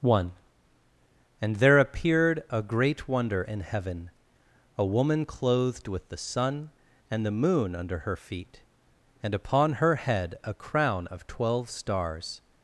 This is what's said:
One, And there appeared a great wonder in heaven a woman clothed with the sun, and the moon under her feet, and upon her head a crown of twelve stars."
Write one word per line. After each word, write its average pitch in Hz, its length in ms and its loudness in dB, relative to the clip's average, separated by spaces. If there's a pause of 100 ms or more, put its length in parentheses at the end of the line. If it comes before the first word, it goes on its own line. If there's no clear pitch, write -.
One, 101 300 4 (1080)
And 107 180 -2
there 135 200 8
appeared 160 720 2
a 110 140 0
great 117 440 0
wonder 117 360 0
in 107 160 -6
heaven 90 500 -6 (680)
a 101 80 2
woman 147 400 2
clothed 123 640 0
with 92 180 -6
the 87 80 -12
sun, 143 560 -4 (380)
and 110 160 -2
the 104 120 0
moon 123 380 2
under 90 220 -6
her 90 180 -4
feet, - 460 -12 (600)
and 104 120 -2
upon 139 400 2
her 160 220 2
head 101 460 -2
a 107 120 -8
crown 113 540 -2
of 90 200 -14
twelve 120 420 -2
stars." 85 680 -4 (240)